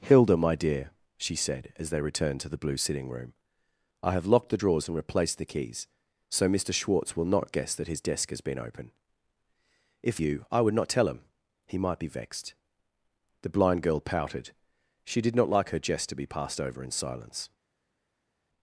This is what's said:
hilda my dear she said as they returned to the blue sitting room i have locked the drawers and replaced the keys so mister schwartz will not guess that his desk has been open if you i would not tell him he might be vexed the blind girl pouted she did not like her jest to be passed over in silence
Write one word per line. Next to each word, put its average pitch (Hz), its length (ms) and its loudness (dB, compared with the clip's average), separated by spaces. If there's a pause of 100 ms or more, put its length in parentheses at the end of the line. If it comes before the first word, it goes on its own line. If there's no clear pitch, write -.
hilda 120 340 8
my 82 200 2
dear 73 360 -2 (240)
she - 200 -6
said 67 420 -6
as 80 140 -8
they 78 100 -2
returned 73 400 -2
to - 80 -10
the 73 80 -6
blue 71 200 -2
sitting 69 300 -2
room 62 260 -10 (680)
i 90 120 2
have 87 120 0
locked 117 240 6
the 110 80 0
drawers 95 320 2
and 85 80 -4
replaced 82 440 -2
the 82 60 -6
keys 60 440 -8 (400)
so - 180 0
mister 95 240 0
schwartz - 460 -2
will 85 80 0
not 92 260 0
guess - 240 -4
that 78 140 -6
his 78 120 -6
desk - 280 -4
has 69 120 -10
been 67 180 -6
open 58 340 -12 (1080)
if 117 200 -2
you 73 300 -2
i 120 100 2
would 107 140 2
not 107 120 0
tell 117 200 2
him 62 160 -6 (420)
he 92 140 -4
might 90 180 -2
be 82 80 -6
vexed - 480 -12 (880)
the - 80 -6
blind 90 320 4
girl 80 180 2
pouted 76 520 -4 (520)
she - 160 -2
did 113 140 0
not 120 160 4
like 98 200 2
her 80 100 -2
jest - 300 -4
to - 60 -8
be 69 120 -8
passed 73 320 -6
over 65 240 -6
in 64 80 -10
silence 62 580 -8 (1120)